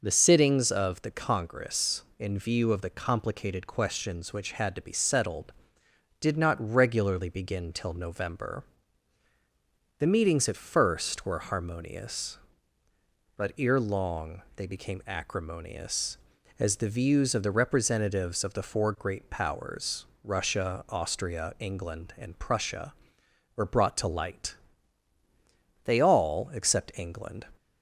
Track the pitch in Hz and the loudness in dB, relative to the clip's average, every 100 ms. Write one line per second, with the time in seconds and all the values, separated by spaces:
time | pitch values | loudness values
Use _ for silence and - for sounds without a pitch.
0 | 104 - - 170 143 139 120 98 95 90 | 2 4 8 8 8 6 4 2 0 0
1 | 104 - - 104 82 - - - - - | -8 -6 0 0 0 -10 -6 -2 -2 -4
2 | - _ 104 98 113 120 117 101 95 - | -10 _ -4 -2 0 2 2 2 -2 -6
3 | - 120 113 - 101 90 - - 104 - | -2 0 0 -2 -4 -6 -6 -2 -2 -2
4 | - 87 87 104 98 - 104 92 - - | -6 -6 -8 -8 -8 -4 -4 -4 -8 -2
5 | - 135 98 80 - - _ _ _ _ | 2 2 0 -4 -10 -20 _ _ _ _
6 | _ _ 156 151 160 - 107 120 127 113 | _ _ 0 4 2 2 2 6 6 6
7 | 98 92 90 95 92 92 85 - 90 85 | 2 0 -2 -6 -4 -4 -4 -6 -6 -6
8 | 85 85 87 85 - - - _ _ _ | -6 -4 -6 -6 -8 -8 -12 _ _ _
9 | _ _ _ _ _ _ _ _ _ _ | _ _ _ _ _ _ _ _ _ _
10 | 147 214 208 151 - - - 165 104 80 | 2 4 4 4 2 -2 0 4 4 2
11 | - - - 85 - 95 87 85 - 90 | -4 -4 -4 -4 -4 -4 -4 -8 -10 -10
12 | 107 - - - - _ _ _ _ _ | -8 -8 -8 -12 -20 _ _ _ _ _
13 | _ _ _ - 101 - 123 135 107 101 | _ _ _ -6 -6 -2 2 2 2 0
14 | 92 82 78 92 - - 95 95 - 95 | 0 -2 -6 -12 -16 -10 -8 -8 -8 -10
15 | 95 90 - 92 80 82 82 - - - | -8 -8 -6 -8 -8 -10 -12 -12 -6 -4
16 | - - _ _ _ - 104 - 110 113 | -4 -8 _ _ _ -2 0 2 -2 2
17 | 135 143 135 117 101 101 123 139 110 113 | 4 4 4 2 2 2 4 2 2 2
18 | 104 95 90 87 98 - - 107 107 101 | 2 0 -2 -4 -4 -6 -4 0 0 0
19 | 101 95 - - 82 71 - - - - | -4 -6 -8 -4 -2 -2 -8 -8 -6 -6
20 | - _ 104 95 - 104 92 92 - 90 | -10 _ -2 -2 0 0 -2 -4 -4 -4
21 | 82 - 90 82 80 - 104 95 90 82 | -2 -2 -4 -4 -6 -6 -8 -6 -6 -8
22 | 82 - 98 - - 120 - - 143 - | -12 -14 -14 -12 0 0 0 -6 -10 -14
23 | _ _ _ _ _ - 101 123 98 - | _ _ _ _ _ -4 2 4 4 2
24 | 98 82 85 - - - _ _ _ _ | -2 -2 -6 -6 -12 -12 _ _ _ _
25 | _ _ _ _ _ _ _ _ - 117 | _ _ _ _ _ _ _ _ 0 4
26 | 165 147 78 78 123 - - 98 - - | 8 6 4 -2 -4 -2 2 0 -2 -10
27 | 85 - - - - - _ _ | -10 -8 -10 -12 -14 -20 _ _